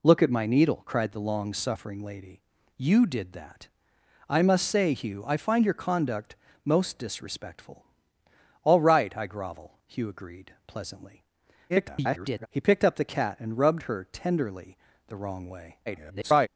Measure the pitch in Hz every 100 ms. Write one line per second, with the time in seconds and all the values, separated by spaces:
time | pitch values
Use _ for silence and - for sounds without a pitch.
0 | 151 165 151 120 107 127 156 - - 120
1 | 110 107 104 104 104 98 - 113 107 101
2 | 104 101 95 90 _ _ _ - 131 220
3 | 226 127 92 85 76 - - _ _ _
4 | _ _ - 147 185 185 - 208 185 131
5 | 110 98 113 147 - 233 208 - - 180
6 | 135 107 - - _ _ 143 165 185 -
7 | 117 - - - 95 - - - _ _
8 | _ _ _ _ _ _ 151 175 156 160
9 | 104 110 101 101 95 82 78 _ _ -
10 | 110 95 90 87 95 _ - 107 98 95
11 | 101 - _ _ _ _ _ 190 - -
12 | 127 - 98 113 - 139 - 202 190 -
13 | 147 - 110 - 113 113 147 165 - 104
14 | 95 - 180 175 113 92 92 - _ _
15 | _ 101 101 92 90 90 82 - - 95
16 | 76 98 - 147 123